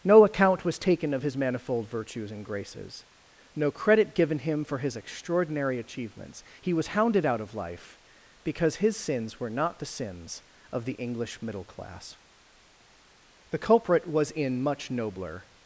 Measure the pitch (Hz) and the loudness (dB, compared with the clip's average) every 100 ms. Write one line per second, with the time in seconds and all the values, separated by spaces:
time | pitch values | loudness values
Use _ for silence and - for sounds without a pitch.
0 | 185 214 208 208 190 185 180 - 190 170 | 10 10 10 6 4 4 -2 0 2 2
1 | 156 135 139 131 131 123 - 120 107 117 | 2 0 -2 0 -2 -2 -2 -4 -2 -8
2 | 107 117 104 104 104 101 98 107 95 - | -6 -8 -8 -10 -6 -8 -8 -12 -14 -16
3 | - - - - - 151 147 - 208 220 | -20 -20 -20 -20 -12 -2 -2 0 4 4
4 | 180 - 156 156 147 151 147 139 135 113 | 4 2 0 0 -2 -4 -4 -4 -4 -6
5 | - - - 175 165 151 135 127 110 - | -12 -14 -2 -2 0 -2 -2 -4 -6 -10
6 | 113 104 95 - - - 185 165 156 208 | -10 -10 -16 -18 -20 -8 -2 -2 0 0
7 | 233 202 151 117 104 110 87 87 - - | 2 4 2 0 -4 -8 -8 -10 -14 -20
8 | - - - - - - 160 - 214 208 | -20 -20 -20 -8 -8 0 0 2 0 0
9 | - 127 113 - 120 117 165 - 143 - | -4 -4 -4 -8 -6 -2 -4 -4 -10 -8
10 | 110 90 85 - - - - 127 117 - | -8 -10 -12 -14 -16 -20 -8 -6 -6 -6
11 | 120 120 113 - 113 101 90 - 92 90 | -6 -4 -6 -6 -8 -8 -12 -14 -14 -14
12 | - - - - - - - - - - | -16 -20 -20 -20 -20 -20 -20 -20 -20 -20
13 | - - - _ - 151 - 226 202 170 | -20 -20 -20 _ -8 -6 4 4 6 2
14 | 175 151 151 156 135 127 139 139 - 123 | 4 0 0 0 -2 0 -2 -4 -4 -4
15 | 110 95 87 87 - - | -4 -6 -10 -10 -16 -20